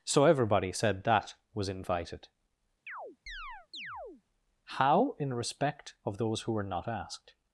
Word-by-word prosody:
So 145 -2 +5
everybody 105 - +5
said 95 0 0
that - - +2 0.2
was 100 -2 -4
invited. 90 -3 -5 2.5
how 250 -1 +5
in 140 -4 -3
respect 140 +5 -4
of 115 -4 -4
those 110 0 -2
who 115 - -3
were 105 -2 -2
not 90 -3 -6
asked? - - -8
110 Hz, 120 wpm, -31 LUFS, 95-125 Hz, 2.5 s, So